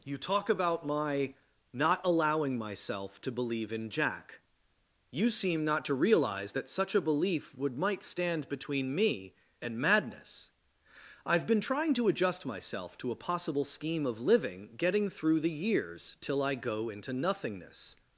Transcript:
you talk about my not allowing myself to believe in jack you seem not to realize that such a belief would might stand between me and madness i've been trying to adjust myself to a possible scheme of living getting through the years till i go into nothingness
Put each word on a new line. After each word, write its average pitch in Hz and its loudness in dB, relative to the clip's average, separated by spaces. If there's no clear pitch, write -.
you 139 -6
talk 196 0
about 175 2
my 143 0
not 160 4
allowing 156 2
myself 104 -4
to 131 -2
believe 117 -2
in 110 -4
jack 110 -2
you 190 0
seem 180 4
not 151 0
to 143 0
realize 127 2
that - -4
such - 0
a 202 4
belief 156 0
would 131 -2
might 190 -2
stand 170 0
between 139 -4
me 135 0
and 117 -6
madness 160 0
i've 165 2
been 220 4
trying 285 0
to 240 2
adjust 180 2
myself 98 -4
to 127 -2
a 113 -2
possible 160 0
scheme 156 0
of 113 -2
living 117 2
getting 190 2
through 160 2
the 165 2
years 143 -2
till 139 0
i 139 0
go 117 -2
into 104 -8
nothingness 127 -4